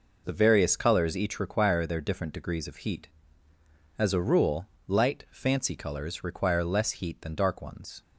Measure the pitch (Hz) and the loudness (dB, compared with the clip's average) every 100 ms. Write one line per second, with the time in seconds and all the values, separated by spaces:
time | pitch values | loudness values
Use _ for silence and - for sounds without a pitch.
0 | _ _ - 85 110 107 87 - 120 104 | _ _ -10 4 6 6 4 2 2 4
1 | 82 78 101 - 95 - 104 85 82 82 | 2 0 -4 -4 -4 0 2 2 0 -2
2 | 76 - 82 80 82 82 76 - 110 92 | -2 -4 -6 -6 -6 -6 -6 -8 -6 -8
3 | - _ _ _ _ _ _ _ _ - | -10 _ _ _ _ _ _ _ _ -4
4 | 104 90 92 170 90 76 95 _ - 98 | 0 0 2 2 2 0 -6 _ -2 2
5 | 127 - - - 131 135 - - - 73 | 2 -2 -16 -6 -2 -2 -2 -6 -8 -6
6 | 76 - 87 - 95 87 85 101 110 - | -8 -6 -8 -2 0 2 2 0 -2 -4
7 | 87 - 85 80 95 - 78 - - - | -8 -6 -8 -2 -2 -2 -12 -14 -16 -18
8 | _ | _